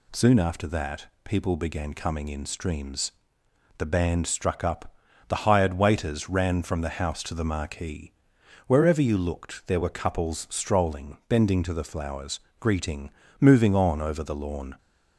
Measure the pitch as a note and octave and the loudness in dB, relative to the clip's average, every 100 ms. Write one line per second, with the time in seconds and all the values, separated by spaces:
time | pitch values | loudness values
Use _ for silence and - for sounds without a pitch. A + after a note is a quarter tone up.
0 | _ - A#2 B2 E2+ - D2+ D#2+ C#2+ C#2+ | _ 2 6 6 4 -2 -6 -4 -6 -8
1 | - _ - G2 F#2+ E2+ E2 D#2 D2+ D2 | -14 _ -4 -2 -2 -2 -4 -6 -8 -6
2 | F2 D2+ D2 C#2+ C#2+ - F#2+ D#2 C#2 C#2 | -6 -4 -6 -8 -10 -6 -4 -4 -6 -8
3 | - _ _ _ _ _ _ - D#2+ F2 | -10 _ _ _ _ _ _ -8 -2 0
4 | F2 E2+ D#2 - F2+ - F2 D#2 - _ | 2 0 -2 -2 -2 -2 -4 -4 -12 _
5 | _ _ _ - G#2+ G#2 F#2+ F2+ G2+ G#2+ | _ _ _ -2 4 4 4 4 4 4
6 | D#2+ D2 - F#2 F#2 F2+ - F2 E2 - | -2 -8 -2 0 2 0 0 -2 -4 -4
7 | F2 D#2 - E2 E2 D#2 D#2 - E2 D2+ | -4 -4 -8 -4 -4 -4 -6 -8 -10 -10
8 | D#2 _ _ _ _ - - C3 D#3+ D#3 | -16 _ _ _ _ -20 2 4 4 4
9 | C3 G2+ F2 D#2+ - - - F2+ F2 - | 2 2 0 -4 -12 -14 -2 0 0 -2
10 | F#2 F#2 E2 D#2+ - - - G2 E2+ D2 | -4 -2 -4 -6 -8 -10 0 2 2 -4
11 | D2 - _ A#2+ G#2+ F#2 F2 E2 D#2 E2 | -12 -18 _ 2 4 2 0 -4 -6 -8
12 | C#2+ C#2 C#2 - _ _ A#2 F#2+ - D2 | -8 -10 -10 -12 _ _ 0 0 -4 -8
13 | C#2+ _ _ _ C#3 C3 A2 G2 F#2 D2+ | -12 _ _ _ 8 8 6 4 2 2
14 | D2+ D2+ D2 D2 D2 D2 C2+ C2+ _ _ | -4 -4 -6 -6 -6 -8 -12 -16 _ _
15 | _ | _